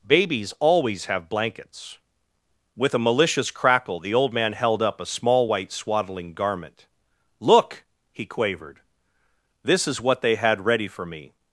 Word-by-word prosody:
"Babies 125 - +2
always 150 - +2
have 90 -3 -4
blankets." 110 0 -7 0.8
With 140 +3 -1
a - - +1
malicious 130 +4 +2
crackle 125 -7 +2
the 100 +6 -7
old 130 +1 +2
man 115 -2 0
held 115 -1 -1
up 110 - -1
a 90 - -9
small 120 +7 +1
white 95 -4 -3
swaddling 95 -6 -5
garment. 100 -5 -6 0.5
"Look!" - - +4 0.3
he - - -9
quavered. - - -5 0.8
"This 185 -3 +2
is 130 -5 -4
what 130 +1 +1
they 110 - +2
had 110 -3 0
ready 115 -3 +1
for 95 - -11
me." 80 -5 -15
110 Hz, 150 wpm, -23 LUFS, 95-125 Hz, 0.8 s, Look